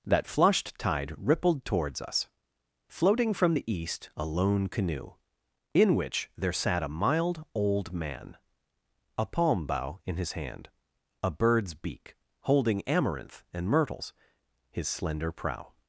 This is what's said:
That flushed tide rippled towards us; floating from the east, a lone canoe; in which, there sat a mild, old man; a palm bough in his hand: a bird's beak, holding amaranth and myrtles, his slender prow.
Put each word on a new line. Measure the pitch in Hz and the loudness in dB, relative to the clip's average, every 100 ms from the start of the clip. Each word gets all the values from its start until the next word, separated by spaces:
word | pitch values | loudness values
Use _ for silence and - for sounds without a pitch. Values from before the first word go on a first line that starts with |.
That | - 87 | 4 2
flushed | - - 180 190 - - | 2 4 4 4 -4 -4
tide | 101 76 71 78 | -2 0 -4 -4
rippled | 98 165 180 151 | 0 2 2 0
towards | - 92 73 65 | 0 0 0 -6
us; | - - - _ _ _ _ _ _ | -6 -6 -6 _ _ _ _ _ _
floating | - 180 226 226 | 0 2 4 0
from | - 170 | 2 2
the | 160 - | 2 0
east, | 90 82 - - - | -4 -4 -8 -10 -6
a | |
lone | 78 82 98 101 98 | -2 2 4 4 0
canoe; | - 92 73 - - _ _ _ _ _ | 0 -2 -2 -8 -18 _ _ _ _ _
in | 170 214 | 4 4
which, | 113 67 - - - | 4 0 -6 -8 -4
there | 92 | -2
sat | - - 90 | 0 0 0
a | 73 | -2
mild, | 78 107 160 175 170 - | 0 0 2 -2 -4 -8
old | 107 104 101 92 | -2 0 0 -2
man; | 87 78 62 50 - _ _ _ _ _ _ _ - | -6 -6 -8 -12 -18 _ _ _ _ _ _ _ -4
a | |
palm | 110 - 170 107 71 | -2 2 2 2 0
bough | 71 67 87 | -2 -4 -6
in | - 85 | -6 -4
his | 87 | -4
hand: | 85 69 50 - _ _ _ _ _ | -6 -8 -10 -16 _ _ _ _ _
a | 95 | -6
bird's | 78 113 117 95 | 2 4 4 0
beak, | 76 85 65 - _ _ _ | -6 -8 -8 -16 _ _ _
holding | - 143 113 101 | 2 4 4 0
amaranth | - 165 123 69 53 - _ | 0 0 0 -2 -8 -18 _
and | 87 90 | -4 0
myrtles, | 147 151 - - _ _ _ _ _ _ | 0 0 -6 -12 _ _ _ _ _ _
his | - 78 | -6 -6
slender | - 87 78 82 | -4 -2 -2 -4
prow. | - 80 58 - _ | -2 -6 -6 -12 _